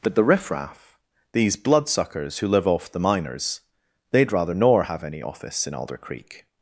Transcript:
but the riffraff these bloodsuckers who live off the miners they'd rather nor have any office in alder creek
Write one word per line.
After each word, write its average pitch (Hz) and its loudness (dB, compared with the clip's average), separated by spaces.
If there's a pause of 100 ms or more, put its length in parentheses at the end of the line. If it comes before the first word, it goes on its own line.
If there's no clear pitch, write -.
but 104 -2
the 107 6
riffraff 107 -2 (340)
these 107 2
bloodsuckers 101 0
who 107 -2
live 98 4
off 87 0
the 90 -8
miners 87 -2 (500)
they'd 123 2
rather 87 0
nor 107 4
have 80 -6
any 78 -10
office - -8
in 71 -8
alder 62 -8
creek - -14 (140)